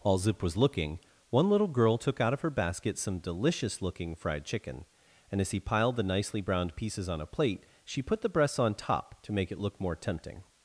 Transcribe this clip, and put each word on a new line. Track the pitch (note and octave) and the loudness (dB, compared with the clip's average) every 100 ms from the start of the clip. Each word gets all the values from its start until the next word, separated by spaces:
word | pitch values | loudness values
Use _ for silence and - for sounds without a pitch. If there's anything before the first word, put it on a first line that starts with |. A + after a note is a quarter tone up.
While | G#2 F#2+ | 4 4
Zip | G2+ G2+ | 4 2
was | F2+ E2+ | 0 2
looking, | C3+ - D2+ E2 - _ _ | 2 2 -2 -6 -14 _ _
one | A#2+ F#3+ | 2 4
little | G#3 G#3 | 4 2
girl | B2 A2+ | 4 4
took | A#2 - - | 4 0 0
out | A#2 | 0
of | C3+ | 0
her | E3 | -2
basket | B2+ F2 F#2 A2 F#2+ | 0 -2 -2 -4 -4
some | - F#2 | -4 -4
delicious | F2+ F2 C3+ - G#2+ - | -4 0 0 0 -4 -2
looking | F#2 - E2+ | -4 -4 -8
fried | D#2+ E2+ D2+ | -4 -4 -4
chicken, | C#2+ - - C2 D#2+ _ _ _ _ | -4 -6 -6 -12 -14 _ _ _ _
and | G2 | -2
as | F#2+ | 0
he | G2 | -2
piled | - G#2+ A#2+ A#2+ | 0 2 2 2
the | |
nicely | F#2+ F#2+ G#2 A2 | 0 0 0 -4
browned | F#2 F#2 F2 | 0 0 0
pieces | - A2 - F2+ | -4 -6 -4 -4
on | D#2+ | -4
a | D2+ | -4
plate, | - C3+ F#2 - _ | 0 0 0 -10 _
she | - - | -8 -8
put | B2+ A3 | -4 -2
the | A3+ | 0
breasts | E3+ C#3+ - | 2 2 2
on | A#2 | 0
top | G#2 - - - - | 0 -2 -4 -4 -18
to | - | -4
make | G2+ F#2 | -2 -2
it | G2 | -2
look | G2+ - | -4 -2
more | F#2 D#2+ | -4 -2
tempting. | - E2+ - - - _ | -4 -4 -8 -14 -18 _